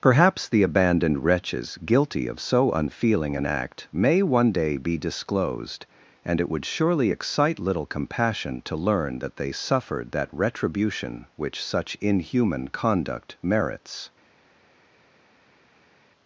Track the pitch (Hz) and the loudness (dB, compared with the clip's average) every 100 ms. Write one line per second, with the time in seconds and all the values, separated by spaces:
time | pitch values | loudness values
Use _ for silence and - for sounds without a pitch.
0 | 143 127 185 - - 110 92 76 92 87 | 6 6 6 2 0 4 4 4 4 4
1 | 80 71 71 90 - 64 62 - 85 123 | 4 2 2 2 0 -8 -8 -10 2 2
2 | 147 - 60 57 - 127 131 82 76 - | 2 -2 -4 -6 0 2 2 2 -2 0
3 | 117 101 73 71 71 71 64 - - 82 | 0 2 0 -2 -2 -2 -4 -12 -8 0
4 | 117 175 190 127 120 90 78 69 76 82 | 2 4 2 4 4 2 0 0 -2 -2
5 | 85 - - 98 82 60 57 - - _ | -4 -6 -4 -2 -2 -4 -8 -12 -16 _
6 | - _ - 85 87 78 - - 156 170 | -20 _ -2 -2 0 -2 -6 -2 0 2
7 | 113 71 - - 151 156 92 87 71 76 | 0 0 -4 0 0 0 -2 -2 -4 -6
8 | 71 - 117 - 73 64 - 80 95 101 | -4 0 0 0 -6 -6 -6 -2 0 0
9 | 71 64 67 - 69 - - 131 - 69 | -2 -6 -8 -6 -8 -6 -2 -2 -2 -6
10 | 60 73 69 73 107 - 95 80 107 - | -4 -4 -4 -2 -2 0 -2 0 -2 -2
11 | 62 57 57 - 73 - - 104 - - | -8 -10 -14 -8 -6 -6 -4 -4 -4 -4
12 | 104 101 82 127 113 69 67 - 117 98 | 0 2 2 0 0 0 -6 -2 0 0
13 | 71 60 - - 87 107 71 52 - - | -2 -6 -10 -6 0 0 0 -6 -14 -16
14 | - _ _ _ _ _ _ _ _ _ | -16 _ _ _ _ _ _ _ _ _
15 | _ _ _ _ _ _ _ _ _ _ | _ _ _ _ _ _ _ _ _ _
16 | _ _ | _ _